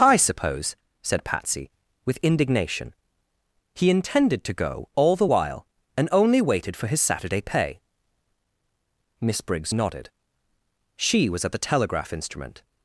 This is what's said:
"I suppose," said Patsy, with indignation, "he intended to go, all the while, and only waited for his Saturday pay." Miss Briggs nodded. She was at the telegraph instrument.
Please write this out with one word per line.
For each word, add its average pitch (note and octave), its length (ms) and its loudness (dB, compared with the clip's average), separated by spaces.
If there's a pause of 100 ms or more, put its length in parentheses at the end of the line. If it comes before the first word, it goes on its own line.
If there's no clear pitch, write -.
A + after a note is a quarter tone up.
"I C4 160 6
suppose," - 580 -2 (280)
said - 200 -2
Patsy, - 460 -6 (360)
with B2+ 180 -2
indignation, C3+ 720 0 (800)
"he F3+ 160 2
intended F#3 560 2
to F#2+ 80 -6
go, C#2+ 420 -6
all E3+ 220 4
the G#3 80 2
while, F2 420 0 (320)
and C#3+ 140 2
only A3+ 280 4
waited G2+ 380 0
for - 80 -6
his A#2+ 160 -2
Saturday F#2+ 400 -2
pay." F#2 400 -4 (1400)
Miss A2+ 220 -2
Briggs E2 320 -4
nodded. G#2+ 380 -4 (880)
She F3+ 320 2
was F2 160 -2
at F2+ 80 -2
the - 40 -6
telegraph G2+ 540 -2
instrument. D2+ 500 -10 (240)